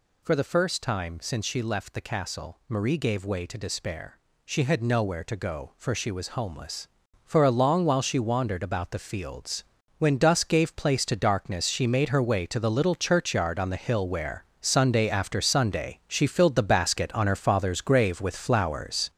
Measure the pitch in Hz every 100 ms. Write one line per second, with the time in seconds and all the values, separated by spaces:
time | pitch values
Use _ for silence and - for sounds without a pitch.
0 | _ _ - 147 135 175 180 - - 101
1 | 85 85 - 117 - 127 113 101 - -
2 | - 107 87 - - - _ 107 110 160
3 | 123 104 98 92 87 110 98 - - 80
4 | - - _ _ - - 131 156 117 120
5 | 104 85 - 98 98 78 - _ - 110
6 | 120 92 87 - 104 76 - - - _
7 | _ _ _ 165 143 117 131 175 165 135
8 | - 139 113 120 123 90 95 92 87 104
9 | - 104 78 64 - - - _ _ _
10 | 156 135 160 170 - 160 165 - 151 135
11 | - 104 113 98 - 90 - - 123 127
12 | 143 139 120 104 87 123 110 110 175 170
13 | - 175 - 107 85 85 92 92 - 113
14 | 92 90 76 - _ _ - 143 131 117
15 | 110 101 - 101 - 143 117 87 65 -
16 | _ - 143 - 175 127 101 101 87 -
17 | 87 - 101 98 - 98 95 85 - 135
18 | 104 87 98 - - 117 87 69 - -
19 | -